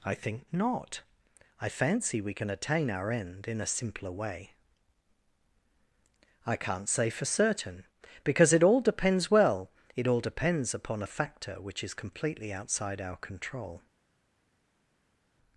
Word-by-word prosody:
"I - - -2
think 110 +5 -7
not. 220 +9 -2 0.6
I - - -3
fancy 215 - +1
we 100 0 -5
can 110 +1 -5
attain 150 +8 0
our 100 +1 -3
end 100 -4 -6
in 115 -2 -4
a 100 - 0
simpler 100 -6 -5
way. 100 -1 -8 1.9
I - - -1
can't 95 +3 -4
say 115 -4 +3
for 115 +5 -5
certain, 200 - +1 0.4
because 155 +2 +7
it 165 0 +7
all 225 +9 +8
depends, 190 -5 +3
well, 110 - +6 0.3
it 125 0 -1
all 120 -1 +4
depends 155 0 0
upon 110 -2 -6
a 95 - -7
factor - - -5
which - - -8
is - - -7
completely 115 -10 -6
outside 100 0 -3
our 90 -1 -8
control. 95 -3 -10
115 Hz, 140 wpm, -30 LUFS, 100-165 Hz, 1.9 s, all